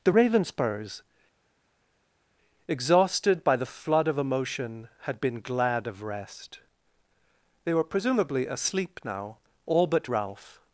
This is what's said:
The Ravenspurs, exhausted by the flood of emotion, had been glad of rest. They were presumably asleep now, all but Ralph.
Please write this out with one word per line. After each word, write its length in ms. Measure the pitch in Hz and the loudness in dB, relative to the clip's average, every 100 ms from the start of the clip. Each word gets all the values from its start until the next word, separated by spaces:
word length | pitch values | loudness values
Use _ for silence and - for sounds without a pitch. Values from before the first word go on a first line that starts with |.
The 80 | - | 6
Ravenspurs, 920 | 202 240 220 175 - 120 104 107 - _ _ _ _ _ _ _ _ _ _ _ _ _ _ _ _ - | 4 4 2 0 -2 -2 -2 -8 -14 _ _ _ _ _ _ _ _ _ _ _ _ _ _ _ _ -6
exhausted 800 | 143 127 175 185 - 202 180 | -4 4 6 6 2 0 2
by 120 | 151 127 | 2 2
the 160 | 123 | 0
flood 360 | - - 156 160 | -8 0 2 2
of 100 | 143 | 0
emotion, 720 | 139 135 131 - 120 113 113 _ | -2 -2 -2 -6 -8 -10 -16 _
had 180 | - 113 | -10 -2
been 200 | 135 117 | -2 -4
glad 460 | 104 123 123 120 110 | -6 0 0 0 -4
of 160 | 98 | -10
rest. 560 | 107 104 95 - - - _ _ _ _ _ _ _ _ _ _ | -8 -8 -10 -18 -20 -20 _ _ _ _ _ _ _ _ _ _
They 100 | 170 | -2
were 100 | 165 | 0
presumably 640 | 160 196 226 254 151 131 131 | 0 0 2 2 2 -2 -2
asleep 500 | 131 - 190 180 - | -4 -2 -2 -4 -8
now, 320 | 117 98 104 110 _ _ - | -8 -8 -10 -14 _ _ 0
all 200 | 165 175 | 2 4
but 240 | 160 143 | 0 0
Ralph. 520 | 117 101 98 - - _ | -2 -2 -10 -18 -20 _